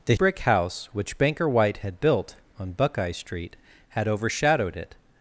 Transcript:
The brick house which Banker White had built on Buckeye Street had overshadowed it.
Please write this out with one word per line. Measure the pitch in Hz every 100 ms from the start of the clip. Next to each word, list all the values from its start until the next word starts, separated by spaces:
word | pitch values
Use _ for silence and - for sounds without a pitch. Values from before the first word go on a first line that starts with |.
The | - 113
brick | 190 190
house | - 101 87 - -
which | 135 131 -
Banker | 143 151 165
White | 120 107 -
had | 101 87
built | 156 117 - - _ -
on | 92
Buckeye | 90 139 - 90
Street | 85 - 90 82 - _ - _
had | 117 107
overshadowed | 104 113 - 151 151 92 85
it. | 82 - _ _